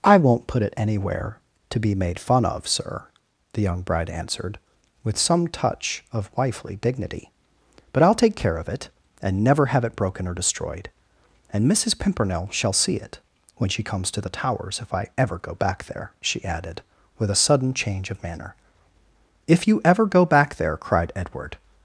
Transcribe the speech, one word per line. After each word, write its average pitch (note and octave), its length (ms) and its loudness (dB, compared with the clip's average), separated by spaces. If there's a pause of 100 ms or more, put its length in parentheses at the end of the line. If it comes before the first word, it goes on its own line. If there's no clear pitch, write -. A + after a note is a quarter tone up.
"I G3+ 140 8
won't B2+ 300 4
put B2 160 0
it - 120 -2
anywhere G#2+ 640 -2 (300)
to - 100 -2
be G#2+ 140 2
made F#2 260 -2
fun B2+ 240 2
of, - 240 -2
sir," - 360 -4 (500)
the G#2+ 80 -2
young F2+ 220 0
bride E2 260 -2
answered, E2+ 480 -8 (460)
with A2 160 -2
some E3+ 280 2
touch - 640 -4
of G#2+ 280 -4
wifely A#2+ 380 -4
dignity; A#2+ 560 -4 (600)
"but C3 100 4
I'll F#3+ 120 8
take A3 200 2
care E2+ 220 0
of D#2+ 100 -8
it, - 220 -8 (320)
and G2 240 0
never C#3+ 220 6
have B2 180 2
it A2+ 120 -6
broken F#2+ 300 -4
or F2+ 60 -6
destroyed; F2+ 560 -6 (640)
and G#2 160 2
Missus A3 240 2
Pimpernel F#2+ 580 -2
shall - 220 -2
see - 240 0
it, - 220 -12 (380)
when F#2+ 120 -2
she G2 140 -4
comes F#2 300 -6
to - 100 -6
the F#2 100 -8
Towers, - 480 -4
if A2+ 140 -8
I F#2+ 240 -4
ever B2+ 200 0
go - 160 -12
back - 300 -4
there," - 280 -12 (100)
she - 240 -6
added, F2+ 340 -8 (380)
with G#2+ 120 0
a G2 140 2
sudden C3 300 2
change F#2+ 360 -4
of G#2+ 120 -10
manner. - 340 -12 (920)
"If F3 220 4
you G#3+ 160 4
ever F#3+ 220 6
go F#3 180 6
back D3 300 4
there!" D#2 240 -2
cried E2+ 360 0
Edward. - 440 -10 (260)